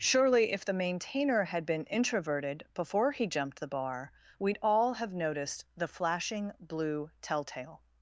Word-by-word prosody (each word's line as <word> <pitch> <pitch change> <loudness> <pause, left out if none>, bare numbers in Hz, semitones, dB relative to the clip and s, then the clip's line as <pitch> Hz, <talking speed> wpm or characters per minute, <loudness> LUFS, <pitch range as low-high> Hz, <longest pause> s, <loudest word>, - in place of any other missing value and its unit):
Surely, 255 -4 +7
if 195 -1 -2
the 195 - +1
Maintainer 200 - +1
had 170 -2 -2
been 160 -1 -1
Introverted 160 -11 0
before 205 - +2
he 245 -6 -1
jumped 140 -5 -3
the 150 - -6
bar, 130 -1 -5 0.2
we'd 200 +1 0
all 220 +3 +5
have 230 -3 -4
noticed 155 -5 -3
the 170 -1 -2
flashing 185 +5 -1
blue 155 -3 -4
telltale. 145 - -5
175 Hz, 150 wpm, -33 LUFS, 150-215 Hz, 0.2 s, Surely